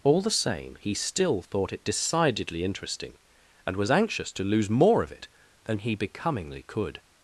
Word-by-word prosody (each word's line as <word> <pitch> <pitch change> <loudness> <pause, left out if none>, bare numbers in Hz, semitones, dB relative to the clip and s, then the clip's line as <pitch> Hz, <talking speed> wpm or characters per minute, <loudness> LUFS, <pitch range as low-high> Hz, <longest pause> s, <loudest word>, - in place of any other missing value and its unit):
All 145 +6 +6
the 225 - -1
same, 65 - 0
he 105 - -3
still 185 - +1
thought 95 -2 -3
it - - -10
decidedly 105 - +1
interesting, 95 0 -5 0.5
and 95 - -2
was 100 0 0
anxious 210 +2 +3
to 95 - -4
lose 105 +1 +2
more 115 - +7
of - - -8
it - - -14 0.4
than 110 -2 -2
he 115 +1 -2
becomingly 70 -8 -4
could. - - -6
105 Hz, 175 wpm, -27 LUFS, 95-145 Hz, 0.5 s, more